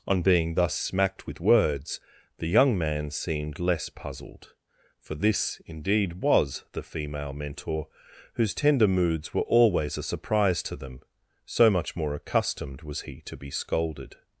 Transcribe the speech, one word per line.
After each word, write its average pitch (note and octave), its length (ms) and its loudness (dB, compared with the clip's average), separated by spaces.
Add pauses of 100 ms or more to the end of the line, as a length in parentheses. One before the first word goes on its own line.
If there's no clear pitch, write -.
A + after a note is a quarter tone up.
On F#2+ 140 2
being E2 340 2
thus E2+ 180 2
smacked - 540 -2
with D2+ 120 -8
words, E2 600 2 (400)
the D#2+ 80 -4
young A2+ 300 4
man D2+ 340 0
seemed D2+ 480 -4
less F2 300 0
puzzled, - 640 -12 (460)
for - 160 -8
this, G2+ 500 -2
indeed, F2 560 -2
was G#2 500 2
the D#2 120 -6
female D2 500 -6
Mentor D2 540 -4 (460)
whose A2+ 200 0
tender C#3 340 4
moods F2 460 2
were F#2+ 80 2
always F#2 560 4
a D2+ 60 -4
surprise G2+ 600 0
to - 120 -8
them, C2+ 260 -10 (440)
so A#2 240 6
much F2+ 260 0
more D2+ 200 0
accustomed C#2+ 680 -4
was D2 200 -8
he C#2 200 -10
to - 140 -10
be C#2 160 -12
scolded. D#2+ 640 -4 (240)